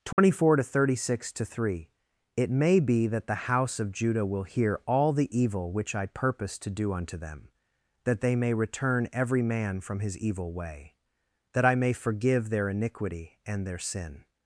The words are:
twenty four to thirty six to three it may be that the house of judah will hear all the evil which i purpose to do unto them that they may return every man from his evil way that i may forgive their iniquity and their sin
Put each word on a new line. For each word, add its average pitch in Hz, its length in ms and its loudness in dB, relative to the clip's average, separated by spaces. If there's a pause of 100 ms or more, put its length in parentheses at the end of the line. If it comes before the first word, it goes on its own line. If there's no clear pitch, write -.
twenty 190 320 4
four 160 200 6
to 135 60 2
thirty 135 460 0
six 120 240 -4
to 113 120 -4
three 98 460 -4 (440)
it 123 140 0
may 151 300 4
be 117 280 4
that 110 200 -2
the 107 200 -4
house 127 320 0
of 104 120 -2
judah 110 340 0
will 95 180 -2
hear 107 420 0
all 143 280 2
the 143 240 0
evil 98 340 0
which 104 240 -4
i 98 120 -4
purpose - 520 -4
to - 100 -6
do 101 220 -2
unto 87 260 -6
them 78 320 -12 (540)
that 123 160 0
they 123 160 2
may 120 180 2
return 120 600 0
every 123 300 2
man 110 360 0
from 98 200 -6
his 101 180 -4
evil 92 360 -4
way 78 420 -10 (580)
that 123 120 2
i 127 100 6
may 127 180 2
forgive 113 560 0
their 104 180 2
iniquity 98 760 -4
and 101 200 -4
their 90 140 -6
sin 78 460 -8 (200)